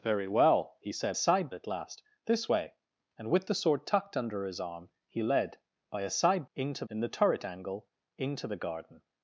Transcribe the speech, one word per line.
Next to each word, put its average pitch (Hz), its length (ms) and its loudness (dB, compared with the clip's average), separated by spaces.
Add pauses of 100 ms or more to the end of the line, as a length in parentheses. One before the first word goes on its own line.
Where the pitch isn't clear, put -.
"Very 104 260 0
well!" 113 520 4
he 104 120 -6
said 101 240 -2
side 175 400 2
at 90 120 -12
last, 90 360 -6 (240)
"this 226 240 0
way," 92 260 0 (440)
and 110 120 -6
with 185 160 2
the 202 80 -2
sword 147 320 2
tucked - 300 0
under 107 300 -2
his 95 140 -6
arm 87 300 -8 (160)
he - 160 -4
led, 117 360 0 (320)
by 104 120 -4
a 98 80 -2
side 175 460 2
into 139 340 -4
in 110 100 -4
the 113 80 0
turret 160 380 2
angle, 95 420 -8 (300)
into 135 300 -4
the 107 80 -4
garden. 82 460 -8 (220)